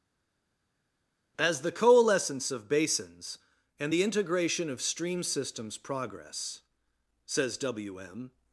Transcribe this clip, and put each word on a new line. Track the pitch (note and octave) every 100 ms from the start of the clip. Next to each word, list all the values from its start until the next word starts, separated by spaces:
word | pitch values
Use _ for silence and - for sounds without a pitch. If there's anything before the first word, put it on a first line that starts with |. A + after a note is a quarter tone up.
| _ _ _ _ _ _ _ _ _ _ _ _ _ -
"As | D#3+ D3
the | D#3+
coalescence | - A3+ B3 A3 F#3+ - C3+ -
of | B2+ G#2
basins | D3 D#3+ - F2+ F2 - - _ _ _ _
and | D3
the | E3
integration | G3+ G3+ E3+ F3+ E3+ F3 D#3+
of | B2
stream | - - F3 F3+
systems | E3 D3 B2+ - A2 -
progress," | - C3+ A#2+ F#2+ D2+ - - - _ _ _ _ _ _ -
says | - C3 G#2
W | C3 A2 G2+ F#2
M | F#2 G2+ B2+ _ _